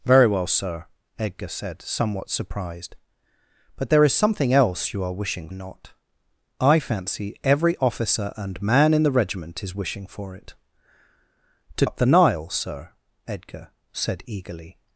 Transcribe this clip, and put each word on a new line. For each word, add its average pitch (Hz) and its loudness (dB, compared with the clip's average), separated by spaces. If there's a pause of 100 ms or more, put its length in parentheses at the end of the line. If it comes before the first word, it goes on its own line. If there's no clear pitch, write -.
"Very 127 6
well, 98 0
sir," 85 -4 (340)
Edgar 101 -6
said, 87 -8
somewhat 104 -4
surprised. 87 -8 (800)
"But 131 -4
there 151 6
is 147 4
something 202 2
else 110 2
you 98 -2
are 92 -2
wishing 92 -6
not? 95 -14 (680)
I 147 6
fancy 101 -4
every 151 2
officer 110 -2
and 98 -8
man 131 4
in 156 4
the 147 4
regiment 95 -2
is 92 -8
wishing 98 -6
for 95 -10
it." - -18 (1200)
"To 139 4
up - -2
the 123 0
Nile, 127 4
sir?" 78 -8 (360)
Edgar 90 -12 (220)
said - -6
eagerly. 92 -10 (180)